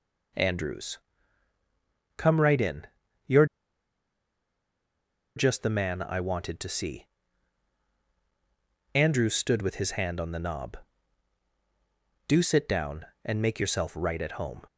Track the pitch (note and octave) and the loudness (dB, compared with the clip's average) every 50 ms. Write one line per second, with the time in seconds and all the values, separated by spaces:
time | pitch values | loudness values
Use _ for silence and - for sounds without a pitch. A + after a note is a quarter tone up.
0 | _ _ _ _ _ _ _ - F#2 F#2+ F2+ E2+ D#2+ C#2+ G#1+ - - - - - | _ _ _ _ _ _ _ 0 0 0 0 0 -4 -4 -6 -8 -10 -12 -12 -14
1 | _ _ _ _ _ _ _ _ _ _ _ _ _ _ _ _ _ _ _ _ | _ _ _ _ _ _ _ _ _ _ _ _ _ _ _ _ _ _ _ _
2 | _ _ _ - - D#3+ D#3+ D#3 D3+ D3 D3 C3 A2 F2 C#2+ D2 - - _ _ | _ _ _ 2 2 4 4 6 4 4 4 4 2 -2 -2 -6 -14 -18 _ _
3 | _ _ _ _ _ - C3+ C#3 D3+ C#3+ _ _ _ _ _ _ _ _ _ _ | _ _ _ _ _ 6 8 8 8 8 _ _ _ _ _ _ _ _ _ _
4 | _ _ _ _ _ _ _ _ _ _ _ _ _ _ _ _ _ _ _ _ | _ _ _ _ _ _ _ _ _ _ _ _ _ _ _ _ _ _ _ _
5 | _ _ _ _ _ _ _ - C3+ C3 B2 - - A2+ G#2+ G#2 G2 F#2 F2+ F2+ | _ _ _ _ _ _ _ 0 0 0 0 0 -2 -2 0 0 -2 -2 -2 -4
6 | F2+ - - F#2 F2+ F#2 F#2 F2 - - E2 - - F#2 - - - D#2+ C2 - | -6 -6 -4 -4 -2 -2 -4 -4 -6 -8 -10 -8 -8 -8 -6 -6 -6 -6 -8 -10
7 | - _ _ _ _ _ _ _ _ _ _ _ _ _ _ _ _ _ _ _ | -18 _ _ _ _ _ _ _ _ _ _ _ _ _ _ _ _ _ _ _
8 | _ _ _ _ _ _ _ _ _ _ _ _ _ _ _ _ _ _ _ C#3 | _ _ _ _ _ _ _ _ _ _ _ _ _ _ _ _ _ _ _ 2
9 | D3+ D#3+ D3+ B2 A#2 G#2+ - - - - B2 G#2 F#2 F#2+ - - G2+ - - - | 2 4 4 4 2 2 2 0 0 0 0 0 0 -4 -2 -2 -4 -4 -2 -4
10 | F#2+ F2 F2 F2 E2+ E2 E2 E2 E2 F2 D#2+ C#2+ B1+ A#1 - - - _ _ _ | -4 -4 -4 -4 -6 -4 -4 -4 -4 -4 -4 -6 -8 -10 -12 -16 -18 _ _ _
11 | _ _ _ _ _ _ _ _ _ _ _ _ _ _ _ _ _ _ _ _ | _ _ _ _ _ _ _ _ _ _ _ _ _ _ _ _ _ _ _ _
12 | _ _ _ _ _ - C#3+ E3+ F3 - - D3+ - - G2+ F2 D2+ C#2+ D2 D#2+ | _ _ _ _ _ 2 2 4 4 4 2 2 2 2 -2 -2 -2 -4 -6 -10
13 | - - _ _ _ - A2 G#2+ A2 A#2 A2 - G2 - - G2 E2 D#2 - D#2+ | -12 -16 _ _ _ -4 -2 0 0 0 0 0 -2 -2 0 -2 -2 -4 -4 -2
14 | E2+ F2 E2 E2 E2 D#2 - - E2+ C#2 A#1+ - - - _ | -2 -2 -2 -2 -6 -6 -6 -6 -8 -8 -8 -12 -18 -20 _